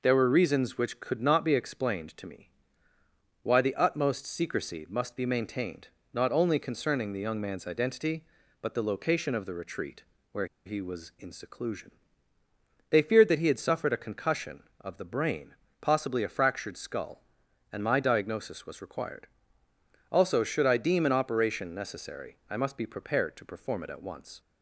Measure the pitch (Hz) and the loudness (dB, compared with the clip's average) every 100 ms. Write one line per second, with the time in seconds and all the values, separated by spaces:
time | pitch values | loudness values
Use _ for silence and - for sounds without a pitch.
0 | 127 131 127 147 165 139 123 - 120 - | 6 6 6 6 4 4 0 -2 -4 -4
1 | - 113 131 160 156 135 - - 127 95 | -6 0 2 2 4 0 0 -4 -2 -2
2 | 80 - - - - _ _ _ _ _ | -6 -12 -14 -14 -20 _ _ _ _ _
3 | _ _ _ _ - 123 131 - 180 151 | _ _ _ _ 2 4 4 2 0 2
4 | 143 131 - - 170 110 - 82 78 107 | 0 0 -8 -4 -2 -2 -4 -8 -6 -4
5 | 123 - 123 123 110 - 107 - - _ | -4 -4 -2 -2 -2 -6 -6 -8 -20 _
6 | _ 120 127 135 175 151 - 120 156 139 | _ 0 2 4 4 2 0 -4 -2 -2
7 | 104 98 107 110 101 95 - 87 127 - | -2 -4 -4 -2 -4 -4 -6 -2 -2 -2
8 | 156 160 _ _ _ _ - - 107 98 | -4 -4 _ _ _ _ -4 -2 -2 -2
9 | - 165 - 117 95 85 85 - 71 - | 0 0 0 -2 -4 -8 -8 -8 -8 -10
10 | _ _ _ 101 95 _ 95 104 90 90 | _ _ _ -6 -6 _ -8 -6 -6 -8
11 | 82 _ 98 - - - 120 101 - _ | -12 _ -16 -14 -18 -8 -6 -6 -12 _
12 | _ _ _ _ _ _ _ _ _ 156 | _ _ _ _ _ _ _ _ _ 4
13 | 147 226 214 156 165 131 - 165 151 123 | 8 8 8 6 4 2 0 0 0 -2
14 | - 104 - 156 - 73 _ _ 98 92 | -4 -4 -4 -4 -6 -14 _ _ -12 -10
15 | 87 117 160 82 - - _ _ - 151 | -6 -2 -2 -2 -10 -20 _ _ 0 2
16 | 143 123 101 - 131 - 107 85 - 117 | 2 -2 -2 2 2 2 -10 -10 -6 -6
17 | 78 - _ _ _ _ _ 104 107 131 | -6 -10 _ _ _ _ _ -4 2 2
18 | 131 113 98 110 - - - 78 - - | 4 2 2 -6 -8 -14 -14 -14 -10 -8
19 | - - - _ _ _ _ _ _ _ | -8 -10 -18 _ _ _ _ _ _ _
20 | _ 175 180 123 107 - 135 123 143 180 | _ 2 4 2 0 2 2 2 2 2
21 | 151 131 127 113 113 - 90 90 101 82 | 2 2 0 2 0 0 -8 -8 -8 -10
22 | - 71 67 _ _ 107 135 - 113 98 | -12 -12 -14 _ _ -4 -4 -4 -8 -8
23 | - 139 82 - - 87 - 104 78 69 | -2 -2 -2 -6 -16 -10 -6 -6 -6 -10
24 | 95 76 - - _ _ | -10 -12 -14 -20 _ _